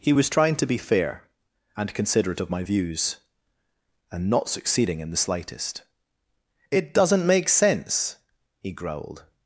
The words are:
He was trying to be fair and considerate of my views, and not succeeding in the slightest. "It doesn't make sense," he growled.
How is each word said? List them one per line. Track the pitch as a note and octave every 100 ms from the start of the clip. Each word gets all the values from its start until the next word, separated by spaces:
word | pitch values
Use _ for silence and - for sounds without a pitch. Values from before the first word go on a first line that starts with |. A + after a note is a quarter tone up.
He | -
was | C#3+ C#3
trying | - D#3 D#3
to | C3
be | B2
fair | - G2+ D2+ G#1+ _ _ _ _ _ -
and | G#2
considerate | - G#2 A2+ F#2 F2
of | F2
my | F2+
views, | F2+ G2+ F2 D#2+ - - _ _ _ _ _ _ _ _ _
and | F2 F#2
not | A#2+ -
succeeding | - - - G#2+ D#2+
in | D#2
the | E2+
slightest. | - F2+ E2+ - - - _ _ _ _ _ _ _ _ _
"It | D#3 D#3+
doesn't | - F3+ G3
make | F3 F#3 -
sense," | - G#3 A2 C#2+ - - - _ _ _ _
he | G2
growled. | E2 E2+ D2+ - - - _